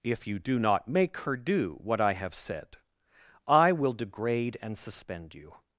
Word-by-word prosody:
If 120 0 -3
you 105 -1 -5
do 130 +8 -1
not 105 -4 +2
make 185 -2 +1
her 135 -2 -3
do 185 +10 -1
what 110 +1 -1
I 100 -2 +4
have 95 -1 -8
said, - - -9 0.7
I 160 +5 +8
will 140 -7 +1
degrade 120 +2 -3
and 110 -2 -9
suspend 90 -6 -10
you. - - -20
115 Hz, 175 wpm, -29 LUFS, 105-135 Hz, 0.7 s, I